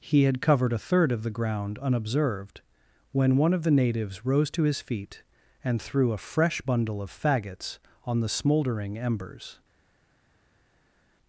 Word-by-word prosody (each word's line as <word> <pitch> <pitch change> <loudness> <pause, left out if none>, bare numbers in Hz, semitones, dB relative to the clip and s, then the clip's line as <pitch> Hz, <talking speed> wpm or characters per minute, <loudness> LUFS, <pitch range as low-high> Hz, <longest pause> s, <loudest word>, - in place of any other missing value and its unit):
He 145 -2 +5
had 135 -2 +2
covered 130 -6 +4
a 115 - -1
third 175 - +3
of 115 -3 -1
the 115 - -3
ground 105 -2 -3
unobserved, 120 -4 -1 0.5
when 130 -1 +4
one 160 +5 +4
of 180 -3 -1
the 165 - +2
natives 115 -6 +1
rose 140 +3 +3
to 165 - 0
his 150 -2 +1
feet 105 -5 -8 0.4
and 120 -4 -1
threw 130 0 +1
a 110 - -3
fresh 165 - 0
bundle 115 -5 -1
of 100 -3 -9
faggots 110 -11 -2 0.3
on 120 -1 0
the 110 - -2
smouldering 120 -8 0
embers. 115 -6 -6
125 Hz, 155 wpm, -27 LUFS, 110-140 Hz, 0.5 s, He